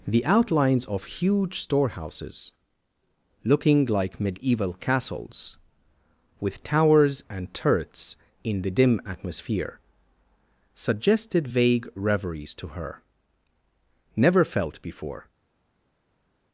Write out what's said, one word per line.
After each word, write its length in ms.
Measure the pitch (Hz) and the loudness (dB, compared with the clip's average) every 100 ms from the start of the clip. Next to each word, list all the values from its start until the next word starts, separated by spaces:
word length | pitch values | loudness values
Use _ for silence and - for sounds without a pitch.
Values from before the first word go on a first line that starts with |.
| - | 2
The 180 | 113 | 0
outlines 600 | 143 214 - 156 135 127 | 4 2 4 2 4 2
of 180 | - 98 | 0 -6
huge 540 | - - 180 202 190 - | -8 -2 0 0 0 -4
storehouses, 920 | - 143 135 - 78 - 69 - - _ _ _ _ _ _ _ _ _ | 0 0 0 -2 -8 -8 -10 -10 -12 _ _ _ _ _ _ _ _ _
looking 420 | 110 147 156 147 127 | 0 4 6 4 4
like 340 | 101 95 - | 0 0 -2
medieval 520 | 101 92 131 117 95 | -2 -2 0 0 0
castles 880 | 90 - 131 - 71 58 - - - _ _ _ _ _ _ _ _ | -4 -2 0 -2 -6 -10 -10 -10 -10 _ _ _ _ _ _ _ _
with 240 | 101 - | -6 -6
towers 600 | - 151 160 151 143 139 - | -4 2 6 6 6 0 -8
and 240 | 98 90 | -10 -8
turrets 600 | - 147 101 76 - - - _ _ | -2 0 0 -2 -10 -10 -12 _ _
in 200 | 117 101 | -4 -2
the 80 | 95 | -2
dim 320 | 95 131 113 | 2 2 2
atmosphere, 760 | - 90 90 - - 101 - - _ _ _ _ _ _ _ _ _ | -2 -8 -8 -8 -4 -4 -4 -10 _ _ _ _ _ _ _ _ _
suggested 760 | - - 107 190 220 - 175 135 | -6 -4 0 2 2 2 -2 0
vague 420 | 123 123 120 120 | 2 4 2 -2
reveries 580 | 98 104 104 92 80 73 | -4 0 0 -2 -6 -8
to 140 | - 78 | -10 -10
her, 320 | 82 71 - _ _ _ _ _ _ _ _ _ _ _ | -8 -10 -10 _ _ _ _ _ _ _ _ _ _ _
never 300 | - 139 185 | 2 2 4
felt 380 | 165 - 80 - | 0 -2 -4 -8
before. 460 | 87 - 76 60 - _ _ _ _ _ _ _ _ _ _ _ _ | -14 -10 -12 -12 -18 _ _ _ _ _ _ _ _ _ _ _ _